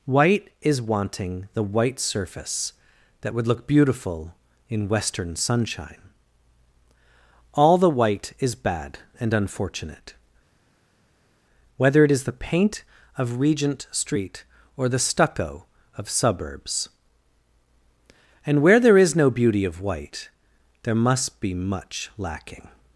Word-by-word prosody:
White 145 Hz, +9 st, +4 dB
is 150 Hz, -4 st, +1 dB
wanting 100 Hz, -4 st, -5 dB
the 115 Hz, -, -2 dB
white 115 Hz, +5 st, -1 dB
surface 95 Hz, -6 st, -4 dB, 0.5 s
that 105 Hz, -, -7 dB
would 120 Hz, -1 st, -2 dB
look 120 Hz, 0 st, -1 dB
beautiful 95 Hz, -, +1 dB, 0.3 s
in 105 Hz, -2 st, -4 dB
western 95 Hz, -5 st, -2 dB
sunshine. 115 Hz, +8 st, -3 dB, 1.4 s
All 155 Hz, +5 st, +7 dB
the 185 Hz, 0 st, +5 dB
white 115 Hz, -, 0 dB
is 130 Hz, -4 st, -1 dB
bad 80 Hz, -, -6 dB, 0.2 s
and 115 Hz, -2 st, -3 dB
unfortunate, 100 Hz, -4 st, -5 dB, 1.6 s
whether 140 Hz, +3 st, +6 dB
it 150 Hz, -, +6 dB
is 135 Hz, -2 st, +2 dB
the -, -, -4 dB
paint 185 Hz, -, -1 dB, 0.3 s
of 125 Hz, -3 st, -4 dB
Regent 145 Hz, 0 st, 0 dB
Street 95 Hz, -3 st, -4 dB, 0.3 s
or 130 Hz, -1 st, -1 dB
the 130 Hz, +1 st, -1 dB
stucco 125 Hz, -, 0 dB, 0.3 s
of -, -, -10 dB
suburbs; -, -, -1 dB, 1.6 s
and 145 Hz, -1 st, +2 dB
where 195 Hz, +10 st, +8 dB
there 225 Hz, -6 st, +8 dB
is 190 Hz, -3 st, +6 dB
no 150 Hz, -5 st, +5 dB
beauty 115 Hz, -4 st, +2 dB
of 90 Hz, -2 st, -6 dB
white 90 Hz, -7 st, -8 dB, 0.5 s
there 110 Hz, -, -2 dB
must 130 Hz, +3 st, +1 dB
be 100 Hz, -4 st, -4 dB
much 95 Hz, +1 st, -6 dB
lacking. -, -, -11 dB
120 Hz, 120 wpm, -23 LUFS, 100-145 Hz, 1.6 s, where